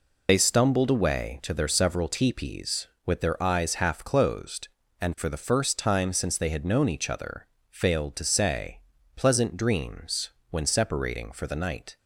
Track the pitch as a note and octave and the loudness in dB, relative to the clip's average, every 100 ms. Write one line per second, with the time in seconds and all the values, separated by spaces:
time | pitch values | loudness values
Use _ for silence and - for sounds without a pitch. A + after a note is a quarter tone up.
0 | _ _ - F#2+ - A#2+ C3 B2+ C3 C3 | _ _ 4 4 6 4 4 4 2 4
1 | E2+ C2+ A1+ C2 - D#2+ D2+ - F#2 F2 | 2 2 -4 -8 -6 -2 0 2 2 2
2 | E2 - B2 - C#2 G1+ - - - _ | -2 0 0 0 -8 -8 -6 -6 -6 _
3 | - E2+ E2+ - F#2 F2 E2+ - F2 - | -2 0 0 0 2 2 0 0 0 -2
4 | - C#3 F#2+ G#1 G1+ - - _ _ _ | 0 2 2 -2 -10 -12 -14 _ _ _
5 | F2 E2 E2 C#2+ - B2+ C#3 - A2 F#2+ | -4 -2 -6 -6 0 0 0 0 2 2
6 | F#2 F#2 F#2 - E2 D#2 E2 A#2+ C3+ D2 | 2 -2 -2 -2 -2 -2 0 2 2 0
7 | - A#1+ - - - _ _ - F#2+ E2 | -4 -6 -8 -12 -18 _ _ -2 0 2
8 | D2 - - - G2+ B1 G1+ - _ _ | -2 -6 -2 2 2 0 -6 -14 _ _
9 | _ - C3+ A#2+ A#2 F2+ A#2 F#2+ B1 G1+ | _ 0 2 4 0 0 0 0 -2 -10
10 | - - - _ _ E2 D2+ - A2+ D2 | -6 -6 -6 _ _ -4 0 0 0 0
11 | B1+ A#1+ A1+ - D2+ D2+ F2+ D2 - - | -2 -4 -10 -10 -6 -4 -4 -6 -12 -20